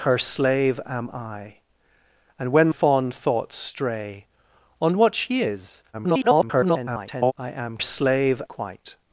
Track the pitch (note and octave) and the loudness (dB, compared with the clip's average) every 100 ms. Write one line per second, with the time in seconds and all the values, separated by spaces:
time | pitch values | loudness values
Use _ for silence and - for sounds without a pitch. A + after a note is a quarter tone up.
0 | C#3 B2 - - C3+ C3+ C3+ B2+ - B2+ | 2 0 0 0 0 2 0 -2 -6 -8
1 | A#2+ B2+ A2+ G#2 G2+ - _ _ _ _ | -8 -10 -12 -14 -14 -20 _ _ _ _
2 | _ _ _ _ B2+ C#3+ D#3+ - D#3 C3+ | _ _ _ _ 2 4 4 4 4 4
3 | B2+ - - A#2 - - - - B2+ A2 | 0 -2 0 0 -4 -12 -12 -4 -4 -4
4 | G#2 G2+ _ _ _ _ _ _ D#3+ F#3 | -8 -12 _ _ _ _ _ _ 0 4
5 | A3+ - - B3+ B2+ G2+ F2+ - _ A2 | 2 2 -4 -2 -2 -4 -12 -20 _ -6
6 | G#2+ E3 - D3+ A#2 C3+ F3+ D#3+ B2 A#2 | 0 2 4 4 4 2 2 0 -2 -6
7 | G2 B2+ B2 - B2+ - A#2+ A2+ - - | -6 0 0 0 -8 -6 -8 -6 -6 0
8 | C3+ C3+ C3+ B2+ - - G2+ F2+ - - | 2 2 2 0 -4 -10 -10 -10 -20 -20
9 | _ | _